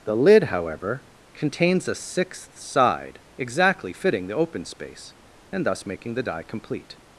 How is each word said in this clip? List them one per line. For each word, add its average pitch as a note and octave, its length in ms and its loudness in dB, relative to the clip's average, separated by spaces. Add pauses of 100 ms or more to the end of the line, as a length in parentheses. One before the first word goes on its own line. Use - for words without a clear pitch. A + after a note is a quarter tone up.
The G#2+ 120 -2
lid, F3+ 300 8
however, F2 580 -4 (300)
contains F3 540 0
a G#2 80 -2
sixth - 600 -6
side, D#2+ 640 0 (180)
exactly C3 560 0
fitting G#2+ 340 0
the G2+ 60 -6
open A#2+ 320 -2
space, - 480 -16 (380)
and F#2+ 140 -2
thus F#2+ 200 -2
making G#2 300 -8
the B2+ 80 -4
die E2 220 -6
complete. - 560 -10 (180)